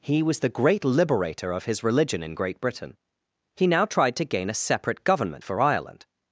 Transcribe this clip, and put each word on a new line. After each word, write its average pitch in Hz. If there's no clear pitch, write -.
He 151
was 156
the 131
great 147
Liberator 123
of 90
his 110
religion 113
in 80
Great 92
Britain. 117
He 185
now 175
tried 135
to 165
gain 95
a 113
separate -
government 107
for 98
Ireland. 110